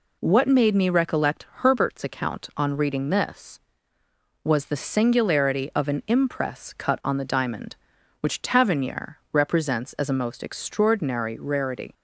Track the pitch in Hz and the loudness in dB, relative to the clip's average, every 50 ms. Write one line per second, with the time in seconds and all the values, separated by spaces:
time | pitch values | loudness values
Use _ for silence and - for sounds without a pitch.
0 | _ _ _ _ - 160 180 240 - 254 269 262 233 214 196 196 185 185 175 175 | _ _ _ _ 0 4 4 4 4 4 4 4 4 4 4 4 2 4 2 2
1 | 170 - - 151 151 147 156 _ - _ - - - 262 269 247 - - _ - | 2 2 0 2 2 0 0 _ -12 _ -14 2 2 2 4 4 0 -2 _ -6
2 | - 180 - - - 87 69 - - - _ - 147 143 143 139 151 143 139 135 | -8 -8 -6 -4 -4 -4 -4 -6 -12 -10 _ -2 -2 0 0 0 0 0 0 -2
3 | 135 139 180 202 175 - - - - - - - _ _ _ _ _ _ _ _ | -2 0 0 0 0 -2 -6 -16 -18 -20 -20 -20 _ _ _ _ _ _ _ _
4 | _ _ _ _ _ _ _ _ _ 160 156 147 - _ 147 - - - - 214 | _ _ _ _ _ _ _ _ _ 2 2 2 2 _ -6 -6 -6 -4 0 2
5 | 220 240 233 240 226 196 156 147 139 135 135 139 135 - _ - 139 147 143 147 | 2 4 4 2 2 2 2 2 2 2 0 -2 -4 -2 _ -2 0 0 -2 -4
6 | _ - 226 262 269 247 - - 139 - 123 - - - - - - - 131 - | _ 0 2 2 2 0 -2 -4 -4 -4 -4 -12 -16 -18 -16 -4 -2 -2 -2 0
7 | - 135 139 139 135 131 139 135 127 123 113 107 - - - _ _ _ _ _ | 0 -2 -2 -2 -2 -2 -2 -2 0 -2 -4 -6 -10 -12 -14 _ _ _ _ _
8 | _ _ _ _ - 151 - - - - - 254 254 214 165 143 131 127 - - | _ _ _ _ -4 -4 -4 -4 -8 0 2 2 4 4 2 0 -2 -4 -6 -8
9 | - - 156 _ _ _ - 147 143 - - 165 151 139 127 117 127 - - - | -10 -10 -16 _ _ _ 2 2 2 4 2 0 0 0 -2 -2 -4 -6 -4 -4
10 | 147 135 135 131 127 120 - - - - - - - - - - 208 220 226 202 | -2 0 0 0 -2 -4 -6 -8 -12 -10 -10 -10 -12 -8 -2 0 2 2 2 0
11 | - 135 123 120 113 113 113 - 139 143 147 139 139 131 127 123 - - - _ | 0 -2 -2 -2 -2 -4 -6 -8 -4 -2 -2 0 0 -2 -4 -6 -8 -12 -12 _